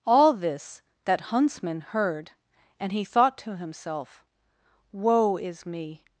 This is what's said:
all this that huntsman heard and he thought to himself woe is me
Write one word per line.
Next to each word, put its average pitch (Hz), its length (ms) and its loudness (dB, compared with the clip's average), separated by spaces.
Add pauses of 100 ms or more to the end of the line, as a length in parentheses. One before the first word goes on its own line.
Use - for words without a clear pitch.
all 277 280 6
this 170 480 -6 (240)
that 185 160 2
huntsman 202 600 -2
heard 165 500 -4 (480)
and 190 120 -6
he 208 120 -4
thought 247 360 2
to 208 180 -12
himself 160 680 -10 (680)
woe 208 460 2
is 180 280 -10
me 160 380 -10 (160)